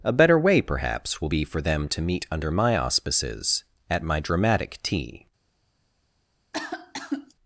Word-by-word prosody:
"A - - +1
better 160 +4 +7
way 185 -2 +6
perhaps - - -4
will 75 - -3
be 75 -1 0
for 75 +2 -5
them 75 -1 -1
to 80 - -2
meet 90 +2 -3
under 80 0 -4
my 115 +6 +3
auspices 65 -4 +1 0.3
at 85 -1 -1
my 75 -1 -1
'dramatic 95 +9 0
tea.' - - -5
80 Hz, 135 wpm, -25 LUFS, 75-115 Hz, 0.3 s, better